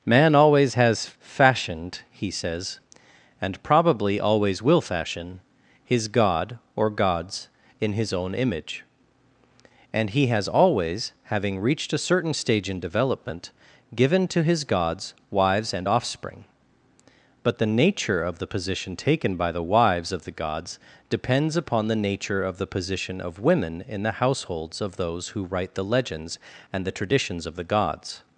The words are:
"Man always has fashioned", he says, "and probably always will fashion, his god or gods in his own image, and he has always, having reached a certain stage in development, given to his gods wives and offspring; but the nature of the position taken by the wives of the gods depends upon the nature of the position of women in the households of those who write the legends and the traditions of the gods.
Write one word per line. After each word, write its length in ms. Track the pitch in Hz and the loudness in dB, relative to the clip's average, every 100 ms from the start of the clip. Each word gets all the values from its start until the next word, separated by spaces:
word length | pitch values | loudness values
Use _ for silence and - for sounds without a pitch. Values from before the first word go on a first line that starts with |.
"Man 280 | - 120 156 | 6 6 8
always 400 | 143 151 143 139 | 8 8 6 4
has 400 | 123 120 104 - - | 4 4 4 -4 -16
fashioned", 760 | - - 135 123 - 80 87 - - | -16 4 4 6 -6 -8 -8 -12 -18
he 200 | - 101 | -8 -6
says, 480 | - 90 85 95 - _ - _ _ _ _ | -4 -4 -4 -8 -12 _ -20 _ _ _ _
"and 220 | 95 - | -6 -6
probably 580 | - 151 170 117 101 101 | 2 4 6 2 0 0
always 400 | 98 107 104 92 | 2 4 2 0
will 220 | 117 170 | 4 2
fashion, 600 | - 87 78 - 85 92 _ _ _ _ | 2 -4 -4 -8 -10 -14 _ _ _ _
his 220 | _ 123 107 | _ -2 2
god 500 | 117 104 82 98 120 _ | 2 4 2 -2 -10 _
or 140 | - 110 | -2 -2
gods 600 | 104 98 85 87 - - _ _ _ | 2 0 0 -4 -12 -14 _ _ _
in 140 | 110 | -4
his 180 | 104 107 | -2 -2
own 220 | 92 92 | -2 -4
image, 500 | 101 127 80 - - - _ _ _ _ _ _ _ _ _ _ | -2 -2 -2 -8 -14 -16 _ _ _ _ _ _ _ _ _ _
and 160 | 107 107 | -4 0
he 180 | 120 131 | 0 2
has 200 | 110 87 | 2 2
always, 640 | 104 185 120 82 95 - _ | 4 4 4 0 -4 -8 _
having 340 | - 107 101 95 | -4 -2 -2 0
reached 340 | 113 151 - | 0 -2 -2
a 60 | 151 | -6
certain 340 | - 180 160 | 0 0 0
stage 340 | 143 - 107 95 | -4 0 0 0
in 120 | 92 | -6
development, 720 | 85 107 131 104 - 85 - _ _ _ _ | -4 -2 0 -2 -6 -12 -14 _ _ _ _
given 340 | 110 131 185 185 | 0 2 4 2
to 140 | 175 | 0
his 220 | 160 170 | 2 0
gods 500 | 139 95 82 85 - _ _ | 0 0 0 -4 -10 _ _
wives 420 | 98 95 98 110 | 2 4 2 0
and 160 | 95 | -4
offspring; 600 | 92 117 - - - - - _ _ _ _ _ _ _ _ _ | 0 0 0 -10 -12 -14 -20 _ _ _ _ _ _ _ _ _
but 160 | 120 - | -4 0
the 80 | 110 | 0
nature 560 | 110 170 202 - 90 | 4 4 2 -2 -2
of 160 | 85 85 | -2 -4
the 80 | 92 | -6
position 480 | 104 90 90 - | -6 -4 -6 -6
taken 400 | 90 - 156 104 | -4 0 0 0
by 160 | 87 87 | -2 -2
the 120 | 85 | -2
wives 500 | 85 107 113 87 82 | 2 4 4 2 -2
of 100 | 92 | -8
the 80 | - | -8
gods 480 | - 80 78 82 - - - _ | -8 -6 -6 -8 -18 -20 -20 _
depends 480 | 110 - 131 156 160 | -6 0 0 0 -2
upon 320 | - 117 107 | -2 -2 0
the 80 | 113 | 0
nature 480 | 101 98 - 98 | 0 -2 -4 -2
of 120 | 92 90 | -2 -4
the 100 | 95 | -4
position 540 | 98 90 95 - 92 | -4 -4 -6 -6 -8
of 200 | 92 87 | -10 -2
women 420 | 123 180 85 82 - | 2 2 0 -6 -8
in 140 | 104 | -4
the 180 | 98 95 | -4 0
households 600 | 127 139 - 82 80 - | 0 0 -4 -8 -8 -6
of 140 | 104 | -8
those 340 | 90 87 87 - | -4 -4 -4 -6
who 140 | 107 | -6
write 320 | 90 92 95 | -4 -4 -4
the 100 | - | -6
legends 540 | 98 123 123 80 80 - - - - | 0 0 -2 -8 -10 -14 -16 -20 -8
and 140 | 98 | -4
the 80 | 92 | -4
traditions 520 | - 95 90 - 87 | -6 0 0 0 -6
of 120 | 82 82 | -8 -10
the 80 | |
gods. 560 | 85 107 87 78 - - _ | -2 0 0 -4 -12 -18 _